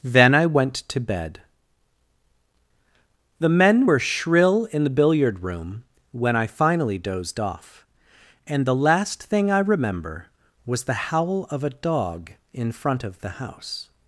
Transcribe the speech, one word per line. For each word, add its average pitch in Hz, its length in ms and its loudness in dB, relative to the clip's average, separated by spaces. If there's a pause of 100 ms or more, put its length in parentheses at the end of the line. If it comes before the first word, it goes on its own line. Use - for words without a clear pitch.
Then 127 300 6
I 160 140 4
went 135 260 2
to - 260 -8
bed. 87 420 -6 (2000)
The 160 100 2
men 202 380 6
were 160 140 4
shrill 185 720 2
in 151 140 0
the 139 60 0
billiard 139 520 2
room 90 400 -8 (300)
when 120 240 0
I 113 100 0
finally 156 520 0
dozed 92 420 -8
off, - 440 -10 (640)
and 139 180 -2
the 131 120 2
last 160 480 0
thing 202 260 0
I 196 80 2
remember 98 680 -2 (380)
was 120 200 -4
the - 240 -6
howl 175 420 -2
of 143 140 -4
a 143 60 -2
dog 98 600 -6 (220)
in 117 180 -4
front 127 320 -4
of 98 200 -12
the 95 180 -10
house. - 480 -14 (180)